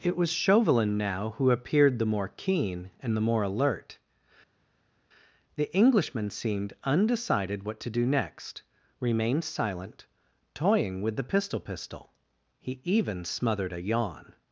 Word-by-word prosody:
It 175 -1 0
was 170 -2 +1
Chauvelin 160 - +4
now 105 +1 -2
who 130 -2 +4
appeared 125 +1 +4
the 115 - +1
more 105 -2 -1
keen 95 - -2
and 115 -4 -1
the 110 - 0
more 115 -1 +2
alert; 110 +3 -1 1.6
the 150 +2 -2
Englishman 190 - +4
seemed 100 -2 -4
undecided 135 - +1
what 110 +1 -7
to 120 - -6
do 120 +1 0
next, 130 - -2 0.4
remained 120 +6 0
silent, 95 -11 -5 0.5
toying 95 -1 +1
with 110 +1 -2
the 135 - -2
pistol 200 +9 -1
pistol. - - -10 0.5
He 130 0 -8
even 175 - 0
smothered 100 0 -2
a 85 0 -6
yawn. 105 - -3
115 Hz, 135 wpm, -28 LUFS, 100-145 Hz, 1.6 s, Chauvelin